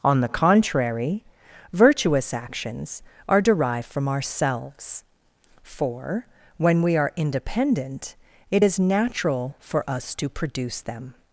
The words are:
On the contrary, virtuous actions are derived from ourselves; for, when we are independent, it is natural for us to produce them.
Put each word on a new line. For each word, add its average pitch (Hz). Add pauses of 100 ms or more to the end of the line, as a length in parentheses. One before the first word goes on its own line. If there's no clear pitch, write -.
On 139
the 120
contrary, 151 (500)
virtuous 170
actions 123 (260)
are 196
derived 139
from 139
ourselves; 135 (580)
for, 135 (320)
when 170
we 170
are 147
independent, 151 (340)
it 196
is 196
natural 185
for -
us 127
to 143
produce 127
them. 120 (180)